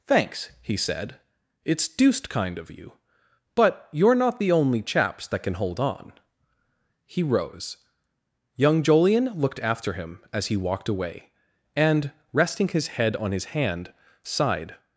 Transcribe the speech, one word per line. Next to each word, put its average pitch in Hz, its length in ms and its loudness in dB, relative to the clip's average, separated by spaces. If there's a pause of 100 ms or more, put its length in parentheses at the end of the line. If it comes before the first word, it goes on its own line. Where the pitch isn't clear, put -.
"Thanks," - 440 0 (100)
he 101 160 -4
said. 80 420 -6 (460)
"It's 160 220 -2
deuced - 420 2
kind 92 280 -2
of 82 140 -12
you. - 220 -16 (600)
But 214 360 2
you're 196 240 4
not 247 240 0
the 190 140 0
only 135 300 4
chaps - 460 -2
that - 160 -4
can 92 120 -2
hold 92 240 -4
on." 127 340 -4 (920)
He - 180 -4
rose. 90 540 -2 (800)
Young 151 280 4
Jolyon 196 540 4
looked 139 240 -2
after 113 340 -2
him 85 300 -10 (100)
as 107 140 -2
he 107 80 0
walked 92 320 -2
away, 92 420 -6 (460)
and, 151 360 2 (220)
resting 170 340 2
his 156 200 -2
head 113 300 0
on 101 140 -2
his 95 140 -4
hand, 90 480 -4 (300)
sighed. 90 520 -4 (200)